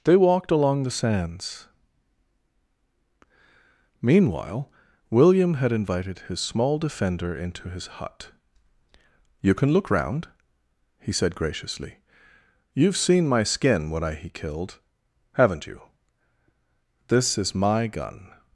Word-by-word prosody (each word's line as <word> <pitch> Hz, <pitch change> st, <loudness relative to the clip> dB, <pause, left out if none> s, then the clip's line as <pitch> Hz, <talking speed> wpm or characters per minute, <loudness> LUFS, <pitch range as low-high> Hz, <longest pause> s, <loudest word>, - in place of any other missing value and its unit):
They 165 Hz, +3 st, +7 dB
walked 185 Hz, -1 st, +4 dB
along 140 Hz, -3 st, +3 dB
the 125 Hz, -, -4 dB
sands. 95 Hz, -7 st, -4 dB, 2.3 s
Meanwhile 140 Hz, -, +2 dB, 0.4 s
William 175 Hz, +8 st, +6 dB
had 130 Hz, -4 st, 0 dB
invited 95 Hz, -4 st, -3 dB
his 90 Hz, -, -9 dB
small 135 Hz, +7 st, 0 dB
defender 90 Hz, -, -4 dB
into 90 Hz, +2 st, -10 dB
his 90 Hz, -1 st, -10 dB
hut. -, -, -14 dB, 1.1 s
"You 95 Hz, 0 st, +4 dB
can 135 Hz, +7 st, +1 dB
look 190 Hz, +5 st, +2 dB
round," 155 Hz, +4 st, -1 dB, 0.7 s
he -, -, -7 dB
said -, -, 0 dB
graciously. -, -, -7 dB, 0.8 s
"You've 185 Hz, +8 st, +3 dB
seen 180 Hz, -3 st, +4 dB
my 120 Hz, -5 st, +3 dB
skin 75 Hz, -6 st, +1 dB
when 80 Hz, +1 st, -4 dB
I 80 Hz, -1 st, -4 dB
he 75 Hz, -, -14 dB
killed, 80 Hz, +3 st, -10 dB, 0.5 s
haven't -, -, +2 dB
you? -, -, -16 dB, 1.3 s
This 120 Hz, 0 st, +3 dB
is 95 Hz, -3 st, -1 dB
my 105 Hz, +4 st, +1 dB
gun. 105 Hz, -, -11 dB
115 Hz, 115 wpm, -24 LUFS, 90-150 Hz, 2.3 s, They